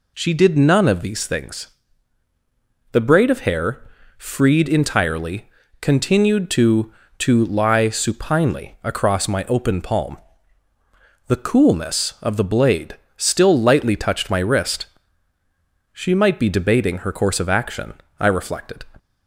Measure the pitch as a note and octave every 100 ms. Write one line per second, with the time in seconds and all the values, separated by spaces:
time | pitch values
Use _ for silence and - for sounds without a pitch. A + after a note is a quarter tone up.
0 | _ - F3 E3 F#3 D3+ C#3+ G3 E3+ F2+
1 | F#2+ G#2+ - E2 A#1+ - - _ _ _
2 | _ _ _ _ _ _ _ _ _ A#2+
3 | A2+ E3+ B3 - - E2+ F2 C3+ - _
4 | - _ - - C3+ D#3 D#3+ D3+ C#3+ A2+
5 | E2+ D#2+ E2 G2+ - _ _ _ - C#3
6 | - F#3+ G#3 G#3 F3+ - A#2 A2 A2 _
7 | _ _ - A#2 A2 G#2 G#2+ A2+ A2 -
8 | - - - E3 D3+ - - - - -
9 | G#2+ F#2+ - F#2+ - B2 A#2+ F#2 - G#2+
10 | D2+ C#2+ _ _ _ _ _ _ _ _
11 | _ _ - - - B3 C#4+ F2 D#2+ -
12 | - - A#2 A2 F#2 A2 C3+ E2+ D#2 -
13 | _ _ - - F#3+ D3 A2+ C#3+ A#2+ G2+
14 | - F#2+ - F#2 F#2 B2+ F2+ - - _
15 | _ _ _ _ _ _ _ _ _ -
16 | - F#3 G#3 D#3+ A2 F#2+ F2+ A#2+ F#2 F2+
17 | G2 - G2+ - F2 G2+ - - - -
18 | _ _ G#2 F#2 - E2 - - - -
19 | _ _